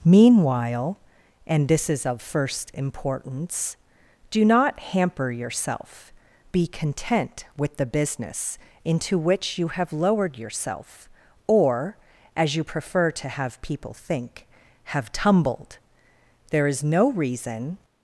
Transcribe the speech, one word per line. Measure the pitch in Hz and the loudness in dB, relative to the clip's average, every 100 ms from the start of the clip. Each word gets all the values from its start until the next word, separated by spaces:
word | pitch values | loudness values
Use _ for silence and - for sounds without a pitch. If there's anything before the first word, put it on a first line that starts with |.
Meanwhile, | 165 190 233 233 147 123 120 120 139 196 _ _ _ _ | 10 10 10 8 6 0 -2 -4 -6 -8 _ _ _ _
and | - 160 135 | -2 0 4
this | 160 - | 2 2
is | 143 | -2
of | 131 120 | -2 -4
first | - 156 135 - - | -4 -4 -2 -6 -10
importance, | - 139 - 139 135 139 131 175 - - - _ _ _ _ - | -8 -8 -6 -6 -6 -8 -10 -8 -6 -8 -10 _ _ _ _ -4
do | 220 | 2
not | 214 233 277 - | 4 4 2 -4
hamper | - 190 180 - 131 | -4 0 0 0 -4
yourself; | 120 120 - - 120 - - - - _ _ _ | -4 -6 -6 -6 -8 -10 -20 -20 -20 _ _ _
be | 185 170 | -2 -2
content | - 156 - - 233 139 - - - | -2 -6 -4 -2 -2 -2 -10 -18 -6
with | 147 - | -6 -2
the | 127 | -4
business | 151 147 - 98 - - - - _ | -2 -2 -4 -10 -8 -10 -12 -20 _
into | 165 165 - 185 | -2 -2 0 0
which | 160 196 - - | 2 0 -2 -4
you | 165 | -4
have | 180 175 | -4 -6
lowered | 151 180 214 190 123 | -2 0 0 -2 -6
yourself, | 110 - 135 95 - - - - _ _ - | -12 -8 -8 -10 -12 -20 -20 -20 _ _ 0
or, | 220 143 120 165 - _ _ _ | 4 4 0 -4 -10 _ _ _
as | - 160 156 | -2 0 0
you | |
prefer | 156 160 - 185 165 | -4 -6 -2 0 0
to | - 135 | -2 -10
have | 143 127 - | -6 -6 -8
people | - 147 117 | -8 -8 -8
think, | - - 147 120 - _ _ _ _ - | -16 -6 -6 -6 -14 _ _ _ _ -6
have | 147 117 | -6 -4
tumbled. | - 208 190 135 117 - - _ _ _ _ _ _ _ | 0 4 4 4 -4 -12 -20 _ _ _ _ _ _ _
There | 156 143 | 0 0
is | 131 | 0
no | 147 165 262 | 0 2 2
reason | 220 135 123 123 113 135 190 _ _ | 2 -2 -4 -8 -8 -8 -12 _ _